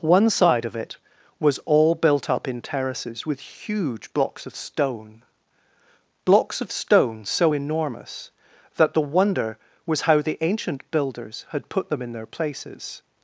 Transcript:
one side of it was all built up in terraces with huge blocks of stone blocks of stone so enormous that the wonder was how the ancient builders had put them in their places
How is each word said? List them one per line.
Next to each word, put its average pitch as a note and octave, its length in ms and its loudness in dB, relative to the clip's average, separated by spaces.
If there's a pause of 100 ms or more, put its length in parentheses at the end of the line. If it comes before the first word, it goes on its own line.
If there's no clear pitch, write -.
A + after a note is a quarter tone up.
one F#3+ 300 6
side C#3+ 340 2
of A2+ 100 -6
it - 220 -8 (420)
was D3 200 2
all D#3 340 4
built D3+ 340 2
up - 200 -2
in B2 140 -4
terraces C3 640 -6
with D3 140 -4
huge E3+ 720 -6
blocks - 340 -2
of B2 80 -14
stone A2+ 680 -4 (1040)
blocks G#3+ 340 4
of G#3+ 120 -6
stone A#2+ 520 2
so D#3+ 300 0
enormous D3 800 -6 (460)
that D#3+ 160 4
the D#3+ 80 4
wonder D3 560 0 (280)
was D#3+ 160 -2
how D3+ 200 4
the D3+ 180 -4
ancient D#3+ 500 -2
builders B2 600 -4
had C#3+ 160 -6
put - 220 -2
them B2+ 120 -2
in A#2+ 120 -6
their A2+ 120 -8
places - 760 -8 (220)